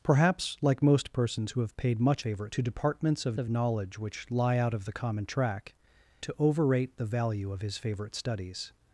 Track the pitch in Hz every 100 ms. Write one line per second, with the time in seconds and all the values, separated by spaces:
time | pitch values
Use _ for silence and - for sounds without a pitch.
0 | - 139 170 185 - - 139 135 143 143
1 | - - 120 - 107 123 110 - 123 113
2 | 123 147 117 101 104 - 120 - 151 -
3 | 156 151 127 113 117 117 120 110 95 104
4 | 107 - - 120 123 123 120 110 98 -
5 | 120 107 104 - 123 98 - _ _ _
6 | _ _ - - 151 151 143 131 127 -
7 | 113 120 117 104 98 95 104 - 113 101
8 | 104 - 127 107 92 92 - _ _